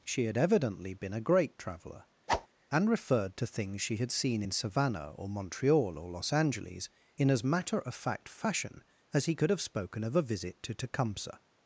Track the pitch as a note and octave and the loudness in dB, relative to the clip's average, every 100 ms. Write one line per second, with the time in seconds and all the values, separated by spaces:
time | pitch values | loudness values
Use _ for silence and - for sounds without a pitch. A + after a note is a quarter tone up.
0 | - - A2+ G#2+ E3+ G#3+ B2+ F2+ F#2 F#2+ | -4 0 2 4 4 4 4 -2 -8 -6
1 | F#2+ G#2+ A2 F#3 D3 - - E2+ - - | -4 -2 4 4 4 -4 -10 -10 -12 -16
2 | - _ - - - _ _ C#3+ G#3+ A#3 | -18 _ -2 -2 -2 _ _ 2 4 2
3 | - B2 F#2+ - A#2+ - G2 G2 - A2 | 2 2 2 -4 -4 -2 -4 -4 -4 -2
4 | B2 - C#3 A2+ G2 - A2 C3+ C#3 F#2 | -2 0 0 0 0 -2 0 2 2 0
5 | D2 - G2 G2+ F#2+ - C3 D#3 G#2 D2+ | -8 -8 -6 -4 -6 0 4 4 4 -4
6 | F2 F2 - D3 D#3 A2 F2+ F2+ - _ | -8 -6 -2 2 2 0 -6 -10 -12 _
7 | _ - C#3 C3 B2+ F3 - G#3+ B2+ - | _ 2 4 4 2 0 0 -4 -4 -6
8 | C3+ G#2 - - A3 F3 - - _ _ | -4 -4 -8 -6 -2 -2 -6 -12 _ _
9 | _ D3 E3 D#3+ D#3 F#3+ - A2 F2+ G#2+ | _ 0 0 0 2 2 0 -4 -4 -4
10 | A2 D3+ C3 G2+ F2+ - - A#2 B2 - | 0 0 2 -2 -4 -8 -10 -8 -4 0
11 | A#2 G2 - - _ _ | 0 -2 -10 -12 _ _